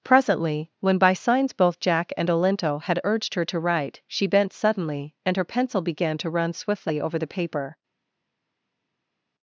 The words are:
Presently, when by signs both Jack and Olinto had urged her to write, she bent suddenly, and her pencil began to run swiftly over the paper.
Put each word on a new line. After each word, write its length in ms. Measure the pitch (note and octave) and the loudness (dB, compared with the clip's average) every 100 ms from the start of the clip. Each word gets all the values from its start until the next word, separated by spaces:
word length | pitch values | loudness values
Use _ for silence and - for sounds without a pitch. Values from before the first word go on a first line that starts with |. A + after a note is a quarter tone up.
Presently, 680 | - C4 B3+ F3+ D#3+ D3+ D#3+ _ | 6 4 4 0 0 -4 -8 _
when 180 | F#3+ F#3+ | 0 4
by 160 | F#3 | 4
signs 400 | F#3 - B3+ C4+ | 4 0 2 0
both 260 | - F3+ E3+ | 2 0 2
Jack 320 | F#3 E3 F3 - | -2 0 -2 -4
and 100 | E3+ | 0
Olinto 540 | E3+ F#3 G3 D#3+ D3 | 2 2 0 -2 -2
had 180 | - E3 | 0 0
urged 320 | G3 A3 - | 2 -2 -2
her 100 | F#3 | -4
to 140 | E3 F3 | -2 -2
write, 420 | E3+ E3+ C#3 - _ | 0 0 -2 -8 _
she 180 | - | -2
bent 260 | G3 G3+ G3 | 2 2 2
suddenly, 640 | - G#3+ G#3+ D#3+ C#3+ D3 _ | 0 0 0 -2 -4 -8 _
and 120 | F#3 F#3 | -2 -2
her 80 | |
pencil 360 | F3 B3 B3+ G3 | -2 -2 -2 -2
began 360 | E3 D3+ D#3+ D#3 | -2 -2 -2 -2
to 100 | E3+ | -2
run 240 | E3+ E3+ | -2 -2
swiftly 460 | - - G#3 - D3+ | -4 -4 -4 -2 -2
over 200 | D#3 E3 | -2 -4
the 80 | D#3 | -4
paper. 500 | - E3+ D3+ C#3 - _ _ _ _ _ _ _ _ _ _ _ _ _ _ _ _ | -4 -4 -4 -6 -10 _ _ _ _ _ _ _ _ _ _ _ _ _ _ _ _